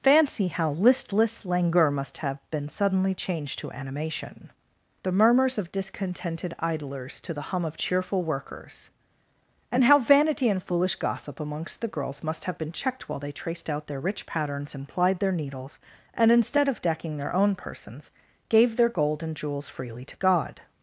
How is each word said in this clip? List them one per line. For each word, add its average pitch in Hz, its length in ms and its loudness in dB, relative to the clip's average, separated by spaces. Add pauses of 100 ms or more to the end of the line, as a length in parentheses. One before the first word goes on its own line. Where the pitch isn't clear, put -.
Fancy 277 460 4
how 160 240 -2
listless 214 720 2
languor 175 460 4
must 143 260 -4
have 139 220 -4 (100)
been 147 200 -2
suddenly 190 440 0
changed 160 460 -4
to - 120 -6
animation; 135 800 -8 (540)
the 190 80 0
murmurs 240 480 4
of 175 120 -6
discontented 180 880 -4
idlers 147 640 -4
to 156 140 -6
the 143 180 -6
hum 180 100 0
of 156 140 -4
cheerful 185 460 0
workers; - 680 -6 (840)
and 254 120 4
how 277 160 6
vanity 285 500 4
and 185 140 0
foolish 175 320 0
gossip 131 440 -4
amongst 151 420 -6
the 226 60 -4
girls 139 360 -6
must 156 220 -4
have 185 120 -4
been 156 140 -6
checked - 360 -6
while 139 120 -6
they 143 120 -6
traced - 380 -6
out 151 160 -4
their 143 140 -6
rich 175 260 -4
patterns 143 480 -4
and 139 140 -8
plied 180 320 0
their 196 120 0
needles; 139 460 -6 (360)
and 226 180 4
instead 269 380 4
of 240 120 -4
decking 160 360 -2
their 143 180 -4
own 202 180 4
persons, - 560 -10 (380)
gave 226 300 6
their 233 100 4
gold 151 340 0
and 165 140 -4
jewels 143 320 -4
freely 123 380 -8
to - 100 -16
God!" 160 460 2 (220)